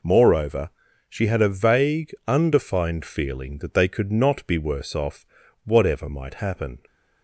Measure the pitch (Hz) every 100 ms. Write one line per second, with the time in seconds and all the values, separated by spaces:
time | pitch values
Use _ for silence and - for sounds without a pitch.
0 | 85 101 120 82 73 69 76 _ _ _
1 | _ - 110 113 104 95 113 123 143 156
2 | 156 - - 135 165 147 - 92 85 82
3 | - - 69 65 67 73 85 95 92 -
4 | 98 107 135 139 - 87 76 71 - 80
5 | 73 - _ _ _ _ 110 117 98 71
6 | 76 71 67 - 98 90 71 60 _ _
7 | _ _